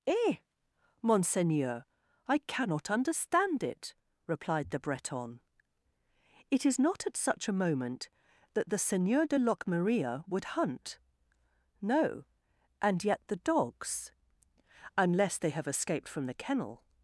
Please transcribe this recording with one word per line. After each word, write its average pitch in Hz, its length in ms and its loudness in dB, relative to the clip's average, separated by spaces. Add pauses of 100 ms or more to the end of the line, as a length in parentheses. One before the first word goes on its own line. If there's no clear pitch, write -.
"Eh! 392 300 2 (640)
monseigneur, 160 840 2 (420)
I 285 120 2
cannot - 500 -4
understand 320 720 2
it," - 300 -6 (340)
replied 160 440 -2
the 143 80 -4
Breton. 127 640 -6 (1080)
"It 262 160 2
is 269 140 4
not 320 260 2
at - 100 -4
such - 320 -2
a 208 60 -2
moment 139 560 0 (440)
that - 160 -2
the 208 80 -2
Seigneur 208 480 2
de 294 120 0
Locmaria 185 920 0
would 185 280 -4
hunt. 220 420 -4 (840)
No, 254 420 0 (580)
and 196 220 2
yet 202 240 0
the 202 80 -2
dogs" - 760 -2 (840)
"Unless 185 420 2
they 165 120 -2
have 151 180 -6
escaped - 400 -4
from 139 180 -6
the 127 80 -6
kennel." 151 520 -6 (180)